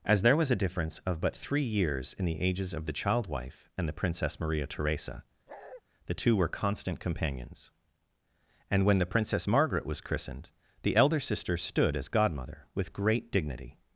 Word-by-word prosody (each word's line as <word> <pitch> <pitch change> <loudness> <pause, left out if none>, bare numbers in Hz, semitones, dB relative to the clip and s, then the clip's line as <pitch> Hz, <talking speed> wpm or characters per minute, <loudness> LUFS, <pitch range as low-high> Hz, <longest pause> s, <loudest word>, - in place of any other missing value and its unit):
As 105 -2 +4
there 120 +5 +7
was 160 -4 +2
a 125 - +4
difference 90 -5 -2
of 90 -3 -3
but - - -1
three 145 +1 -1
years 85 - -1
in 95 - -2
the 80 -2 -2
ages 95 0 0
of 80 -1 -5
the 80 - -4
child 120 +8 0
wife 65 -4 -8
and 85 - -1
the 75 - -4
Princess 85 -2 -1
Maria 80 -2 -1
Theresa, 75 +1 -2 0.8
the - - -3
two 115 -2 +3
were 90 -4 +2
constant 100 -3 -2
companions; 75 -7 -4 1.0
and 100 -1 +3
when 100 -1 +5
the 90 - +2
Princess 110 +3 +1
Margaret - - +3
was - - 0
christened, - - -3 0.3
the - - 0
elder 150 +2 +6
sister 105 -8 0
stood 80 -3 +1
as 75 +1 -1
godmother 85 - -1
with - - -3
great 110 +3 0
dignity. 70 -9 -3
90 Hz, 180 wpm, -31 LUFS, 75-105 Hz, 1.0 s, there